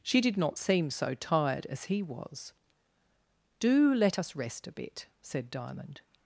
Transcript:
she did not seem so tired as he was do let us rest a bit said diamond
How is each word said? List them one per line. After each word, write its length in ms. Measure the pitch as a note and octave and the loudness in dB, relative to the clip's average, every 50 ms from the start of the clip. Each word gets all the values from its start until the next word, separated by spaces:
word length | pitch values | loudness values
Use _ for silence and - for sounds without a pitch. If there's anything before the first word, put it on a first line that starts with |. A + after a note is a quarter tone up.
| _ | _
she 180 | - - B3+ | 4 2 4
did 160 | A#3+ B3 G3+ | 4 4 2
not 220 | G3 E3 C#3+ - | 2 0 0 0
seem 340 | - - - F#3+ F3+ E3 C#3+ | -2 2 2 4 4 2 0
so 240 | - - C#3 C3 C3 | -2 -4 -4 -4 -4
tired 520 | - - - E3+ D#3+ D3 C#3 C3 C#3 - | -6 -2 2 2 2 4 2 0 -2 -6
as 180 | - C3 - - | -8 -10 -10 -4
he 180 | - F#3+ G#3 | -4 -2 -2
was 500 | G3 D#3 B2+ - - - - - - - _ _ _ _ _ _ _ _ _ _ _ _ _ _ _ _ _ _ _ _ _ _ | -2 -6 -8 -10 -10 -12 -14 -16 -16 -18 _ _ _ _ _ _ _ _ _ _ _ _ _ _ _ _ _ _ _ _ _ _
do 340 | A3+ A#3 C4 C#4+ D4 C#4+ | 2 4 6 6 6 6
let 280 | C4+ A#3+ G#3 G3 - - | 6 6 4 4 4 0
us 160 | F3+ - - | -6 -6 -6
rest 320 | D3+ B2 A2+ - - - | -8 -8 -8 -8 -10 -14
a 60 | - | -12
bit 340 | - - B1 - _ - - _ _ _ | -10 -10 -10 -10 _ -16 -18 _ _ _
said 260 | _ - - C#3 A#2+ B2 | _ -6 -6 -6 -4 -4
diamond 540 | - C3 A#2+ B2+ C3+ C#3 - - C#3 - _ _ _ _ _ | -8 -8 -8 -8 -10 -10 -12 -12 -14 -18 _ _ _ _ _